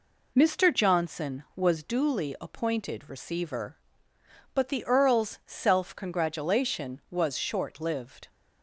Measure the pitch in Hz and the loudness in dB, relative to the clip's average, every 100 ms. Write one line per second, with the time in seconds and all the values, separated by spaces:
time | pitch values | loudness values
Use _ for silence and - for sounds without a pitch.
0 | _ _ _ 247 320 - 370 - 202 180 | _ _ _ 4 4 4 2 4 4 4
1 | 170 - 147 135 - - 185 160 - 247 | 0 -4 -6 -6 -10 2 2 2 -2 0
2 | 302 247 147 - 165 - 226 226 - 113 | 2 0 -2 -6 -12 -4 -2 -2 -4 -10
3 | 147 139 - 170 165 123 107 - _ _ | -10 -14 -6 -4 -4 -4 -6 -10 _ _
4 | _ _ _ - _ - 254 262 - 254 | _ _ _ -20 _ -2 -2 -4 2 4
5 | 277 233 214 - _ - 226 185 180 - | 4 4 0 -8 _ -2 2 2 0 -8
6 | 185 175 160 160 151 220 262 - 131 131 | -6 -2 -2 -2 0 0 0 -4 -6 -10
7 | _ 175 160 - - 202 147 - 160 147 | _ -2 -2 -2 -4 -4 -4 -4 -4 -4
8 | 123 - - _ _ _ | -6 -18 -20 _ _ _